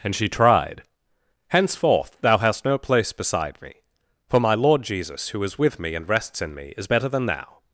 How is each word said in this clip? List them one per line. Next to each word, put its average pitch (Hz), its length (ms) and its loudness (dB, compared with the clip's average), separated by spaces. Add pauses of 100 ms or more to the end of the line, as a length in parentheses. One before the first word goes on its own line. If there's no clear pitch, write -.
And 101 120 -2
she 107 120 -2
tried," 101 560 2 (640)
Henceforth 165 720 0
thou 110 160 4
hast 107 280 0
no 139 120 0
place 123 360 0
beside 82 480 -6
me, - 120 -18 (560)
for 127 100 4
my 110 160 4
Lord 135 280 4
Jesus 87 460 -8
who 101 140 -4
is 98 140 -6
with 147 220 0
me 82 160 -6
and 82 120 -8
rests 107 340 -2
in 80 140 -8
me 71 220 -14
is 98 100 -10
better 120 220 0
than 127 180 -2
thou." 80 340 -6 (140)